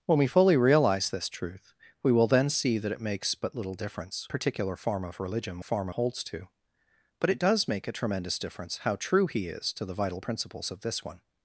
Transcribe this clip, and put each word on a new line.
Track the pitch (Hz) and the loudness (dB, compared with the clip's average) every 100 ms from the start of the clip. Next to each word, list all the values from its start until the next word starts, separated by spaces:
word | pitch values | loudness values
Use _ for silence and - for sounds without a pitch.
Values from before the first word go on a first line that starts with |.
When | - 151 | 4 4
we | 135 | 6
fully | - 190 147 | 6 8 8
realize | 123 151 123 95 - | 8 6 6 2 0
this | 92 - | -4 -6
truth | - 87 92 _ _ - _ | -6 -8 -8 _ _ -20 _
we | 139 | 4
will | 117 113 | 6 6
then | 131 143 | 4 4
see | - 131 110 | 0 0 0
that | 104 | -2
it | - | -4
makes | 110 101 - | -4 -4 -4
but | - 110 | -4 -6
little | 131 95 | -4 -6
difference | 92 104 - 90 - - | -6 -6 -8 -10 -10 -8
particular | 131 139 - 98 | -2 -2 -2 -4
form | 90 - 98 | -2 -4 -4
of | 90 - | -6 -6
religion | 95 110 107 90 | -4 -4 -6 -10
form | - 107 92 | -4 -4 -2
holds | 90 123 - | -2 -4 -4
to, | - 82 92 _ _ _ _ _ _ _ | -10 -10 -12 _ _ _ _ _ _ _
but | 180 | -2
it | 190 | 2
does | 180 220 - | 2 2 0
make | 101 - | -4 -4
a | |
tremendous | - 113 95 90 - | -4 -2 -2 -4 -6
difference | 87 - 87 - | -8 -8 -12 -4
how | 120 101 | -2 -2
true | - 190 190 | 0 2 2
he | 113 90 | -2 -4
is | 82 - | -6 -8
to | - | -6
the | 95 | -6
vital | 92 98 90 | -2 -2 -2
principles | 107 113 - 87 - | -6 -6 -8 -8 -10
of | 92 | -6
this | 117 - | -6 -6
one. | - 87 _ _ | -10 -14 _ _